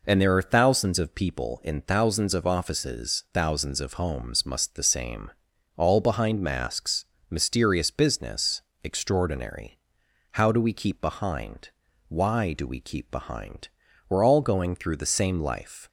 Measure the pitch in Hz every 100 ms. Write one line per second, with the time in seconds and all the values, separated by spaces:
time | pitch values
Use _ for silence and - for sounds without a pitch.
0 | - 98 95 92 - 117 131 127 98 92
1 | 80 - 92 - 58 62 - 73 - 98
2 | 113 104 101 90 90 90 - 76 67 58
3 | 57 - _ 92 80 76 71 67 67 -
4 | 87 69 58 57 69 64 - - - 67
5 | 60 55 50 _ _ _ _ - 85 104
6 | 120 117 110 107 85 64 60 - - -
7 | - _ _ 82 - 120 113 87 78 -
8 | 147 - 57 52 - - _ _ - -
9 | - 95 90 69 55 - 55 _ _ _
10 | _ _ _ - 110 113 113 101 104 -
11 | 78 - 98 71 52 53 - _ _ _
12 | _ 78 98 117 98 73 64 65 - 73
13 | - 65 - 58 50 - - _ _ _
14 | _ 95 113 151 131 95 87 87 85 76
15 | 65 - 95 90 73 55 - - -